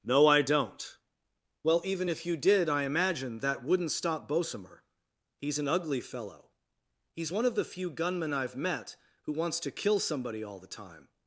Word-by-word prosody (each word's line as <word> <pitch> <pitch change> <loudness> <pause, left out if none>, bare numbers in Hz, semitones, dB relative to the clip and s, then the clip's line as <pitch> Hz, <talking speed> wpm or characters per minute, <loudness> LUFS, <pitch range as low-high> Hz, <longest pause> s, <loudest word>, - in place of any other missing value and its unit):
"No, 140 +5 +7
I 150 0 +8
don't." 145 0 -1 0.7
"Well, 165 +2 +4
even 185 -2 -1
if 165 0 -3
you 170 -1 0
did 180 +1 +4
I 145 -1 +2
imagine 140 -6 0
that 140 -2 -1
wouldn't 175 +1 +1
stop 160 -3 -2
Bosomer. 145 - -3 0.6
He's 145 0 -1
an 145 -1 -2
ugly 155 -5 0
fellow. 115 -5 -11 0.7
He's 165 0 -4
one 215 +7 0
of 240 -2 +2
the - - +2
few 180 -1 -6
gunmen 165 -1 -2
I've 135 -3 -2
met - - -3 0.3
who - - -4
wants 165 +2 -1
to - - -5
kill 205 0 +2
somebody 125 -10 -3
all 100 -2 -11
the 95 - -20
time. - - -14
155 Hz, 180 wpm, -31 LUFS, 135-175 Hz, 0.7 s, I